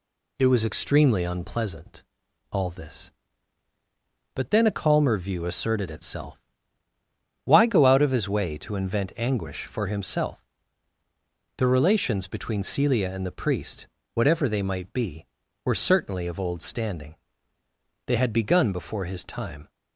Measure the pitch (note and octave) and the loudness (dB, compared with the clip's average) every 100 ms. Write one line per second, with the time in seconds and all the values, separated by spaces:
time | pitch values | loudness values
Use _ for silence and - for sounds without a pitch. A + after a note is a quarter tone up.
0 | _ _ _ - C3 B2 G#2+ - - D3 | _ _ _ 0 2 4 2 0 4 4
1 | D3 G2+ F2 F2+ - - A2 F2 - - | 4 2 0 -4 -4 -4 -4 -6 -14 -20
2 | _ _ _ _ _ G2 F#2 - D2+ - | _ _ _ _ _ -4 -4 -6 -12 -12
3 | - _ _ _ _ _ _ _ _ _ | -16 _ _ _ _ _ _ _ _ _
4 | _ _ _ - B2+ G#3 A3+ - D3+ D3+ | _ _ _ -6 0 2 2 2 2 4
5 | C#3+ G#2 F2+ F2+ E2+ - A2+ A2 F#2 D#2+ | 4 2 0 -2 -2 -2 -2 -2 -2 -6
6 | - E2 C2 - _ _ _ _ _ _ | -6 -6 -8 -14 _ _ _ _ _ _
7 | _ _ _ _ - D#3 A#3 G3 C3 C3+ | _ _ _ _ 4 4 6 6 6 6
8 | C#3+ B2+ G2+ G#2 F2+ D2+ - G2+ F#2+ G2+ | 4 0 0 -2 -2 -4 -6 -4 -2 -2
9 | F#2+ - A#2+ B2+ D#2 - - - G2 G2+ | -4 -4 -2 -2 -4 -10 -8 -6 -2 -2
10 | - - D3+ - _ _ _ _ _ _ | -2 -2 -4 -8 _ _ _ _ _ _
11 | _ _ _ _ _ - B2+ B2+ D#3 A3 | _ _ _ _ _ -2 2 4 4 2
12 | - G2+ - G#2+ - G#2 G2 - C#3+ A#2+ | 0 -2 -4 -8 -4 -2 0 0 2 2
13 | F#2 F#2+ F#2 - D#3 A2+ - - - _ | 0 -2 -4 -2 -2 -2 -4 -8 -12 _
14 | _ - A#2+ E3 B2+ G#2 G2 F#2+ F2+ C3 | _ 0 2 2 0 0 -2 -4 -4 -4
15 | G#2+ D#2 - _ _ _ - A2+ - F#3 | -4 -6 -18 _ _ _ -2 0 4 2
16 | - F#2+ F2 F2 F2+ F2 - - A2+ E2+ | 2 -4 -4 -2 -4 -2 -4 -2 -4 -4
17 | D2 D#2 _ _ _ _ _ _ _ _ | -10 -16 _ _ _ _ _ _ _ _
18 | - B2 B2+ A2 G#2 F3 B2 F2+ - G#2+ | -2 0 2 0 2 2 2 0 -4 -6
19 | F2+ F#2 - - G2+ D2 D2 _ _ | -4 -4 -6 -6 -8 -10 -16 _ _